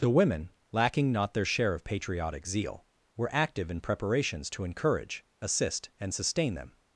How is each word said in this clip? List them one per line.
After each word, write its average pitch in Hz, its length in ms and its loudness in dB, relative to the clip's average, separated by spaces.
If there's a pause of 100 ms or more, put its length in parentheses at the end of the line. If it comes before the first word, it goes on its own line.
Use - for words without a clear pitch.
The 127 80 4
women, 120 400 4 (220)
lacking 127 400 4
not 101 240 0
their 104 100 2
share 104 300 2
of 82 100 -8
patriotic 85 600 -4
zeal, 92 400 -4 (320)
were 117 160 0
active 117 360 -2
in 85 120 -4
preparations 104 680 -2
to - 120 -6
encourage, 92 640 -2 (160)
assist, - 480 -2 (100)
and 95 160 -4
sustain 123 400 0
them. 65 240 -10 (180)